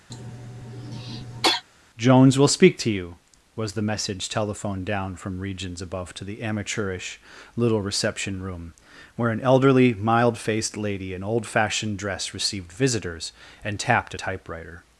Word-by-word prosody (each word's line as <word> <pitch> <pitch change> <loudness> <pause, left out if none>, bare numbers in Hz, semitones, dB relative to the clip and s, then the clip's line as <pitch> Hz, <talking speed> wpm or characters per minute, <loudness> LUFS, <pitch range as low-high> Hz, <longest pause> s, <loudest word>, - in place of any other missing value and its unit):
Jones 130 +2 +7
will 145 - +8
speak 180 +2 +6
to 115 - 0
you," 90 -4 -6 0.4
was 110 -2 -6
the 110 - -5
message 105 -2 -3
telephoned 105 -3 -5
down 95 -2 -4
from 90 +1 -9
regions 95 -2 -8
above 95 -1 -9
to 100 - -11
the 105 +4 -12
amateurish 105 -3 -5 0.3
little 115 -3 +1
reception 100 -1 -2
room, 85 -3 -11 0.4
where 115 0 0
an 110 -1 -2
elderly, 130 -1 +6
mild 115 +3 +2
faced 110 0 -2
lady 100 -3 -6
in 90 +1 -9
old 110 +2 -2
fashioned 105 -1 0
dress 100 -3 -5
received 95 -4 -3
visitors 95 -7 -2 0.3
and 105 -1 -6
tapped - - +1
a - - -9
typewriter. 85 -3 -10
105 Hz, 140 wpm, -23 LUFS, 95-115 Hz, 0.4 s, will